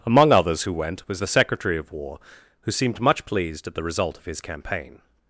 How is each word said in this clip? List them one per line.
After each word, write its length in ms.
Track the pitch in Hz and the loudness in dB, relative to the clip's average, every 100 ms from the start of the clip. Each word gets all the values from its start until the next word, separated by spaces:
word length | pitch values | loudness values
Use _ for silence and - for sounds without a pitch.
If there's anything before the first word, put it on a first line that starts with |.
Among 260 | 117 127 151 | 6 6 8
others 320 | 107 85 80 | 6 4 -2
who 100 | 101 | -4
went 360 | 82 78 92 - | -4 -6 -8 -10
was 140 | 95 | -8
the 80 | 98 | 0
Secretary 520 | 131 127 - 101 80 | 0 2 -2 -2 -4
of 140 | 76 | -6
War, 260 | 78 71 69 - - _ _ | -12 -12 -14 -20 -20 _ _
who 100 | - | -6
seemed 280 | - 127 110 | -2 -2 2
much 240 | 127 - | 2 2
pleased 420 | - 104 85 78 - | -2 -4 -4 -6 -10
at 80 | |
the 80 | - | -6
result 360 | 82 82 87 - | -4 -2 -4 -6
of 80 | - | -12
his 140 | 78 | -12
campaign. 600 | - 76 - 87 65 67 _ _ | -10 -12 -8 -8 -8 -20 _ _